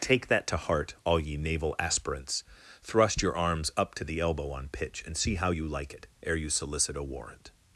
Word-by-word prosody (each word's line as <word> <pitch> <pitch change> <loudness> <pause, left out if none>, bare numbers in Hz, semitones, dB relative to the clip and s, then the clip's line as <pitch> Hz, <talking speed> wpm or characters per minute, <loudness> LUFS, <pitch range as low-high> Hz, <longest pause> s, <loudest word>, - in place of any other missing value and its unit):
Take 130 -2 +4
that - - +4
to - - +1
heart, - - -1
all 85 -1 +5
ye 75 -1 -5
naval 80 +1 -1
aspirants. 65 -1 0 0.4
Thrust 110 -3 +4
your 95 -3 +1
arms 85 -4 +1
up - - +1
to - - -5
the 80 0 -4
elbow 80 -4 0
on 65 -1 -8
pitch - - -7
and 80 - -9
see 105 +7 +2
how 90 0 +1
you 80 -3 -1
like 70 -2 -6
it, - - -16 0.2
ere 80 - 0
you 75 -1 -4
solicit 75 -1 +2
a 70 - -4
warrant. 65 -2 -11
80 Hz, 215 wpm, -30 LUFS, 75-85 Hz, 0.4 s, all